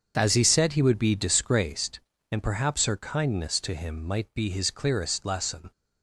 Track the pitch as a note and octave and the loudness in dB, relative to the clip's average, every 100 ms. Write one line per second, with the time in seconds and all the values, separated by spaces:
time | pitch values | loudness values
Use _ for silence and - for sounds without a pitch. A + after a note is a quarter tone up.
0 | _ - G#2+ A#2+ A#2 - D#3+ D3+ C3 G#2+ | _ 0 2 4 4 4 4 4 4 4
1 | A2+ G2+ F2+ - - A#2+ E2 C#2+ - - | 2 2 2 0 2 2 2 -4 -8 -10
2 | _ _ _ A2 A2 G#2 C#3 D3 - G#2 | _ _ _ -4 -2 -2 -2 0 0 -2
3 | - D3+ D3 G2 D#2 - - D#2+ E2 D#2 | -4 -2 0 0 -2 -4 -4 -6 -6 -6
4 | D#2+ G2+ A2 - G#2+ F#2 F2+ - C#3+ A#2+ | -4 -4 -4 -4 -2 0 -4 -2 -2 -2
5 | E2 - G2 F#2+ - E2+ E2 _ _ _ | -2 -4 -4 -4 -4 -8 -16 _ _ _